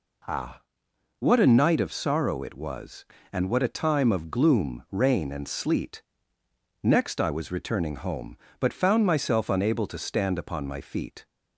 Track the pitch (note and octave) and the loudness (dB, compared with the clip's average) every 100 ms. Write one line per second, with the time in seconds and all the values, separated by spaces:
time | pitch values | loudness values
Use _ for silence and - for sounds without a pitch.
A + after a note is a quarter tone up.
0 | _ _ - D2+ A#1+ - _ _ _ _ | _ _ -6 -6 -6 -14 _ _ _ _
1 | _ _ C3+ A#3+ E3 A#2+ D#3 D#3 F#2 - | _ _ 2 4 8 6 6 2 -2 -2
2 | D3+ D3+ B2 C#2+ C2 C2+ D2+ B1 G#1+ - | -2 0 0 -2 -6 -6 -8 -8 -12 -18
3 | - - _ F#2 F#2 B2 B2 - D#3+ D3 | -20 -20 _ -4 0 0 0 -2 0 2
4 | B2+ F#2+ D#2+ A2+ D#3+ A#2+ D2 B1 - G2 | 2 2 -2 2 4 4 2 -6 -6 0
5 | C3+ A#2 D2 C#2+ C#2 - D3+ D3 C#2 - | 2 2 0 -4 -6 -6 -2 -2 -2 -12
6 | _ _ _ _ _ _ _ _ G#2+ C#3 | _ _ _ _ _ _ _ _ 2 2
7 | - - F#2 D2+ D#2+ F2+ - A2 D#2+ C#2+ | 2 -2 -2 -2 -4 -6 -2 -2 -2 -4
8 | F2 D2 A#1 C2 - _ B2+ - F#3 A3+ | -6 -6 -8 -14 -20 _ -4 0 2 2
9 | G3+ D#3 - A2+ G#2+ F#2+ G#2 A2 G2+ E2+ | 2 0 2 0 2 0 2 0 -2 -6
10 | - A2 G2 F2+ - D#2+ C#2 C#2 - F#2 | -4 -2 0 -2 -4 -6 -4 -8 -6 -6
11 | C2 - - _ _ | -6 -12 -20 _ _